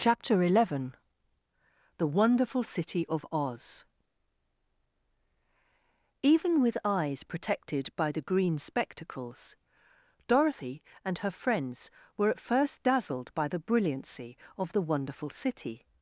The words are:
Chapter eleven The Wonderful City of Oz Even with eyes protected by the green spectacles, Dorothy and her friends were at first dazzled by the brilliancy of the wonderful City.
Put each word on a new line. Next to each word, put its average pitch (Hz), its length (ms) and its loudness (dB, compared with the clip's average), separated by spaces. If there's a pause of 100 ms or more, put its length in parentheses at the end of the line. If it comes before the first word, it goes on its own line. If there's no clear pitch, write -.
Chapter 233 380 2
eleven 175 540 2 (1000)
The 165 100 0
Wonderful 233 560 4
City - 460 -2
of 160 240 -2
Oz 139 500 -4 (2500)
Even 320 380 6
with 240 240 4
eyes 165 400 0
protected - 720 -2
by 151 160 0
the 156 80 -4
green 180 380 2
spectacles, - 1000 -6 (720)
Dorothy 160 540 2 (200)
and 185 160 -4
her 202 120 -2
friends 147 600 -4 (260)
were 208 120 2
at 214 100 0
first 269 460 0
dazzled 226 500 -2
by 151 140 0
the 175 100 -4
brilliancy 147 800 -2 (180)
of 185 160 -6
the 196 120 0
wonderful 139 480 -4
City. - 500 -6 (200)